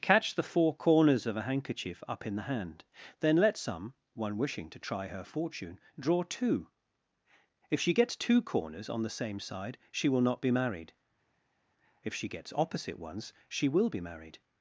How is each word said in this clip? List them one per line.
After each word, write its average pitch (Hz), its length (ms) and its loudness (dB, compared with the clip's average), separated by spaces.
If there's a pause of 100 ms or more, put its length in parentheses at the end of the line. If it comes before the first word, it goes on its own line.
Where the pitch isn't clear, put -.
Catch 208 320 4
the 160 100 -2
four 160 320 4
corners 156 520 6
of 104 100 -2
a 107 60 -4
handkerchief 131 640 -4
up - 180 -8
in 104 100 -2
the 101 80 -4
hand, 101 400 -6 (360)
then 156 160 4
let 196 200 6
some 101 380 -6 (200)
one 107 240 -2
wishing 104 320 -4
to - 100 -16
try 98 280 -6
her 92 160 -10
fortune 151 560 -8 (180)
draw 170 260 2
two. 175 440 -2 (1000)
If 151 100 0
she - 140 0
gets 240 220 2
two 240 260 4
corners 82 480 -4
on 113 140 -2
the 110 60 -2
same 104 300 -6
side, 101 380 -8 (120)
she - 200 0
will 131 120 4
not 123 200 2
be 131 100 2
married. 120 400 -2 (1120)
If 110 120 -4
she - 120 -6
gets 87 300 -10
opposite - 420 -4
ones, 87 340 -10 (160)
she - 200 -2
will 196 200 2
be 104 120 -4
married. 82 380 -12 (220)